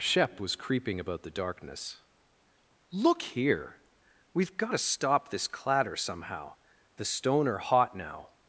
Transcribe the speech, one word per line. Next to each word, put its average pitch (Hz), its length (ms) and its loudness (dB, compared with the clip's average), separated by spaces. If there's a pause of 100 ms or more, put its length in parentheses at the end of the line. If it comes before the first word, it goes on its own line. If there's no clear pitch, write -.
Shep - 400 2
was 95 160 -4
creeping 107 460 -2
about 87 240 -6
the - 60 -8
darkness. - 720 -6 (920)
"Look 320 300 4
here! 120 580 0 (540)
We've 185 200 2
got 226 180 -2
to 214 60 0
stop - 520 2
this - 180 -4
clatter 131 480 0
somehow. 85 600 -8 (400)
The 110 80 -6
stone 139 420 2
are 101 120 0
hot 123 360 2
now. 78 400 -10 (140)